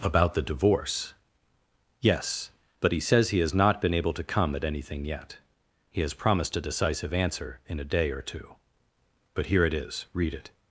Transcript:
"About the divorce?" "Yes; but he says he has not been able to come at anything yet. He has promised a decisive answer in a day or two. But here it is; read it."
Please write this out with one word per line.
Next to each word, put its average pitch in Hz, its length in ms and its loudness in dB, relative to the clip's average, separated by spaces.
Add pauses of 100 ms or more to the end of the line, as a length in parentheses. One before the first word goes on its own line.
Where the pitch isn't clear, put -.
"About 87 300 4
the 80 80 0
divorce?" 78 720 0 (840)
"Yes; - 520 0 (280)
but 87 120 4
he 87 80 0
says 117 300 4
he 101 100 2
has 82 140 0
not 98 280 4
been 85 120 0
able 85 200 0
to 85 100 -6
come 80 320 0
at 71 80 -4
anything 73 420 -6
yet. 76 320 -10 (540)
He - 100 -4
has 73 120 -2
promised 95 440 0
a 82 40 -4
decisive 78 520 -4
answer 85 540 -4
in 80 120 -6
a 73 40 -6
day 76 280 0
or 67 100 -8
two. - 340 -12 (760)
But - 140 -4
here 92 180 4
it 78 80 0
is; 71 400 -8
read 82 200 -2
it." 67 180 -14 (180)